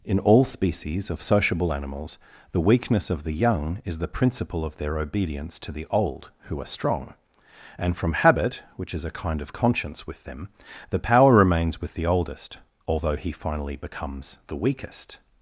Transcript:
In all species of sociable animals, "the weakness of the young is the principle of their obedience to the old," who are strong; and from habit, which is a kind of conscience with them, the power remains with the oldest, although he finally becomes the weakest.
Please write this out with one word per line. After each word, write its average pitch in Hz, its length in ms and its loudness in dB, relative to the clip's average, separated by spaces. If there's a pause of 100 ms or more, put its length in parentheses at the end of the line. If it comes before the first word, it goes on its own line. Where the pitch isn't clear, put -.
In 98 160 0
all 117 260 8
species 87 680 -2
of 80 100 -6
sociable 90 500 2
animals, 71 460 -8 (360)
"the 87 120 0
weakness 113 460 2
of 78 120 -4
the 80 100 -4
young 87 520 0
is 80 140 -6
the 82 80 -2
principle 90 580 -2
of 76 120 -8
their 76 200 -4
obedience 78 640 -4
to - 120 -10
the 76 200 -8
old," 80 400 -2 (140)
who 73 140 -6
are 67 60 -8
strong; 87 480 -4 (640)
and 87 200 -2
from 82 160 0
habit, 113 480 2 (160)
which - 160 -8
is 78 100 -6
a 80 80 -8
kind 80 300 -4
of - 120 -12
conscience - 540 -2
with - 160 -12
them, 71 280 -12 (400)
the 98 100 0
power 127 340 8
remains 85 460 6
with - 140 -8
the 82 120 -2
oldest, 85 520 -2 (280)
although 78 300 0
he 78 160 -6
finally 73 420 -4
becomes - 720 -8
the 78 100 -8
weakest. - 640 -6 (240)